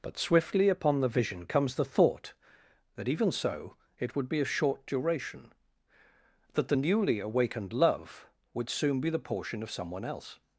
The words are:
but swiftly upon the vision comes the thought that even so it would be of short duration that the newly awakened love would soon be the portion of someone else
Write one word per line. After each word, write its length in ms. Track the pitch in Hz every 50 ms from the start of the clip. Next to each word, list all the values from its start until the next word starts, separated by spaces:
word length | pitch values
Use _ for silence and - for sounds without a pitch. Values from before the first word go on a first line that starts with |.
but 160 | - - -
swiftly 500 | - - - 170 165 165 - - 190 196 196
upon 320 | 185 - - 151 143 139
the 60 | 131
vision 380 | 123 113 127 113 - 98 90 87
comes 300 | - - 143 143 131 131
the 100 | - 143
thought 480 | - - - 180 120 71 - - - - _ _ - - _ _ _ _ _ _ _ _
that 140 | - 101 117
even 220 | 151 170 233 190
so 440 | - - - 107 85 76 80 95 - _ _ _ _ _
it 160 | 131 120 -
would 120 | 143 131
be 120 | 131 165 151
of 100 | 139 -
short 380 | - - 156 139 135 - _
duration 680 | - 143 127 139 165 170 139 - - - 139 120 - - _ _ _ _ _ _ _ _ _ - _ _ _ _ _ _ _ _ _ _
that 160 | 156 135 -
the 60 | 147
newly 460 | 135 139 160 196 226 208 156 120 104
awakened 540 | 98 107 110 127 123 117 - 113 101 90 104
love 560 | 127 165 156 110 78 82 - - - - - _ _ _ _ _
would 160 | 120 120 -
soon 320 | - - - 143 139 131
be 80 | 139 160
the 100 | 160 156
portion 420 | - - 113 95 90 - - 107
of 100 | 110 107
someone 340 | - - 90 87 87 95 107
else 340 | 139 143 80 - - - _ _ _ _